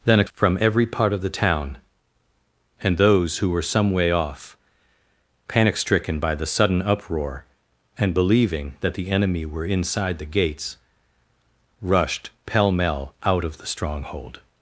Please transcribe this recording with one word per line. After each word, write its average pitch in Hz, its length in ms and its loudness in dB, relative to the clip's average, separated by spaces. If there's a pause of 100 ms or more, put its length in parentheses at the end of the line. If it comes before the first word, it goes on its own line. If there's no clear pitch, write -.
Then 110 140 6
a 101 60 4
from 92 360 2
every 113 260 2
part 113 280 0
of 95 80 -4
the 95 80 -4
town; 76 480 -2 (1040)
and 90 160 2
those 95 400 4
who 98 120 0
were 85 120 0
some 104 300 2
way 87 200 2
off, 80 460 -4 (920)
panic 110 300 2
stricken 85 420 0
by 78 160 0
the 76 100 -6
sudden 95 360 2
uproar, 80 640 -4 (540)
and 95 160 0
believing 92 680 2
that 90 140 -2
the 92 160 -6
enemy 95 340 0
were 80 200 -6
inside 92 540 -2
the 82 60 -8
gates, 78 520 -2 (1040)
rushed 90 500 0 (160)
pell 101 240 2
mell 80 440 -2 (100)
out 92 200 2
of 76 140 -8
the - 80 -16
stronghold. 71 720 -8 (220)